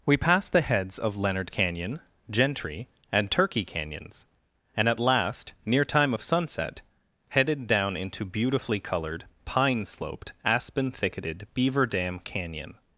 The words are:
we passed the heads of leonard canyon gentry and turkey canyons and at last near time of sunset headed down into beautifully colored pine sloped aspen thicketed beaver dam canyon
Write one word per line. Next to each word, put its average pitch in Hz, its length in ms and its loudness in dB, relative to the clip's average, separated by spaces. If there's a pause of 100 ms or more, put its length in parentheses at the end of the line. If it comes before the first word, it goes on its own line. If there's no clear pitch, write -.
we 143 120 6
passed 180 340 2
the 175 100 6
heads 98 360 0
of 104 180 -2
leonard 95 360 0
canyon 90 480 -2 (300)
gentry 113 600 0 (220)
and 107 180 2
turkey 180 340 2
canyons - 640 -8 (500)
and 110 140 4
at 113 100 0
last 117 540 0 (120)
near 131 200 2
time 143 280 2
of 113 120 -2
sunset - 600 -2 (480)
headed 135 360 2
down 101 300 2
into 92 280 -4
beautifully 113 540 0
colored 82 460 -4 (200)
pine 131 400 2
sloped - 480 -8 (120)
aspen 127 480 0
thicketed - 600 -4
beaver 131 340 2
dam 90 340 -2
canyon 82 540 -8 (240)